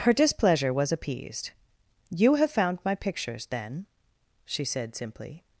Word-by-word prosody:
Her 240 - +6
displeasure 185 - +4
was 140 +2 0
appeased. 150 -5 -5 0.6
"You 225 +10 +5
have 300 +1 +4
found 185 -10 +1
my 195 +1 0
pictures, 120 - -5
then," 125 - -7 0.6
she 145 - -3
said 120 -3 -4
simply. 120 +8 -10
165 Hz, 140 wpm, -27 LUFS, 130-200 Hz, 0.6 s, Her